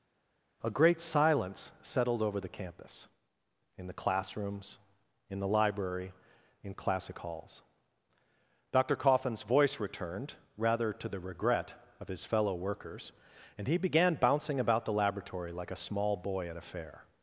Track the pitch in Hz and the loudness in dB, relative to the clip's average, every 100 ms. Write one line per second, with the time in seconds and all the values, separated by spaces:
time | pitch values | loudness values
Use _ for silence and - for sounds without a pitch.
0 | _ _ _ _ _ _ 117 107 165 170 | _ _ _ _ _ _ -4 6 6 6
1 | - 151 156 147 92 98 - - - 135 | 2 4 6 4 2 -4 -10 -12 -2 0
2 | 123 117 107 98 92 - 90 - - - | 2 2 2 0 -6 -8 -10 -10 -16 -16
3 | - _ _ _ _ _ _ - 92 - | -18 _ _ _ _ _ _ -12 -10 -2
4 | 101 95 95 107 101 101 - - _ _ | 0 0 -2 -6 -4 -6 -12 -18 _ _
5 | _ _ _ 98 98 107 107 101 92 90 | _ _ _ -4 0 2 2 0 -4 -4
6 | 92 - - - _ _ 101 95 - 95 | -8 -12 -20 -20 _ _ -12 -4 -2 -2
7 | - - 85 80 - - _ _ _ _ | -4 -10 -8 -10 -12 -20 _ _ _ _
8 | _ _ _ _ _ _ _ 131 131 143 | _ _ _ _ _ _ _ 0 2 2
9 | 139 131 131 110 101 135 143 - 101 - | 4 4 0 -6 2 4 4 0 -6 -6
10 | 85 95 139 - _ - 113 113 113 - | -6 -6 -8 -12 _ -2 0 2 -2 -4
11 | 110 92 90 85 110 104 82 - - _ | -6 -6 -8 -2 2 2 0 -14 -20 _
12 | - 92 - 110 104 90 95 101 85 104 | -8 -8 0 2 2 0 -2 -4 -8 -12
13 | - - - - - - 101 165 170 151 | -14 -16 -20 -20 -18 -6 -2 0 4 4
14 | 180 147 120 147 - 139 120 117 - 104 | 4 4 4 4 0 0 4 2 2 2
15 | 101 98 - 92 85 87 90 - - 101 | 2 0 -6 -6 -6 -6 -6 -6 -4 0
16 | 104 98 98 95 87 82 - 87 78 71 | 0 0 -2 -2 -4 -6 -8 -8 -8 -14
17 | - _ | -20 _